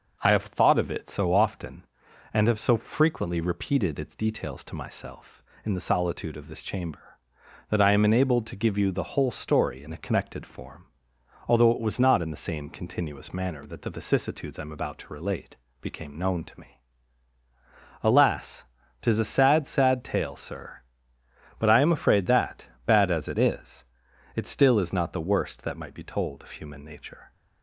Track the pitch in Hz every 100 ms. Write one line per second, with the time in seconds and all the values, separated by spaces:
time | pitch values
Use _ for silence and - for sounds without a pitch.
0 | _ _ - 104 - - 120 143 80 -
1 | - - 90 92 110 - 65 76 _ _
2 | _ - - 107 107 113 - 117 - -
3 | 160 - 87 87 85 85 - 139 92 73
4 | 76 - 110 110 76 67 - 80 65 -
5 | 67 - - _ _ - 110 92 - 92
6 | 90 80 80 76 73 78 - 95 85 -
7 | - _ _ _ - - _ 104 101 104
8 | 107 113 131 123 110 101 113 101 98 90
9 | 80 - 135 - - 143 78 64 73 73
10 | - 107 - 78 - - 65 - - _
11 | _ _ _ - - 117 117 117 110 101
12 | 127 113 82 76 - 78 73 - - -
13 | 82 69 - 92 92 76 76 82 107 85
14 | - 131 - - 78 76 78 76 76 71
15 | - 73 90 85 - - _ _ - -
16 | 73 76 92 90 82 - - _ _ _
17 | _ _ _ _ _ _ _ - - -
18 | 110 135 135 76 - - - _ _ _
19 | - 110 110 - 135 156 143 - 131 127
20 | - 101 73 71 - 67 69 - _ _
21 | _ _ _ _ - - 110 117 156 160
22 | - 104 90 123 85 - - _ - 107
23 | 92 82 73 78 120 71 - - _ _
24 | _ _ _ - 107 - 139 117 85 92
25 | 85 87 82 98 76 - - 76 76 -
26 | 82 104 85 69 - - 76 71 76 76
27 | - - - _ _ _